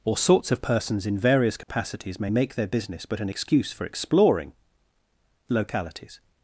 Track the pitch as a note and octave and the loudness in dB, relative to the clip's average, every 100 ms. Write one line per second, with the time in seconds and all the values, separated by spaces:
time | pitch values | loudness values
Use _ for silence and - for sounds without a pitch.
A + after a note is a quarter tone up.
0 | - G#2+ - F#3+ - B2+ - A2+ - G#2 | -2 0 4 4 4 -4 0 -2 0 -4
1 | F#2+ G2+ A#2+ C3+ A#2 - - A#2+ A#2 - | -2 2 4 4 2 -2 -6 -6 -6 -10
2 | G2 F#2 G2+ A2+ C3+ - G#2 A#2+ G2+ F2 | -10 -6 0 0 0 -2 -2 -2 -4 -12
3 | - A2 G2 - - D3 - - F2+ - | -6 -4 -4 -6 2 2 2 -8 -10 -8
4 | - E3 G3+ F#2 D2 _ _ _ _ _ | 0 4 6 4 -4 _ _ _ _ _
5 | _ _ _ _ _ A#2 G2+ A2 E2+ - | _ _ _ _ _ -2 0 -4 -6 -12
6 | - - _ _ | -18 -20 _ _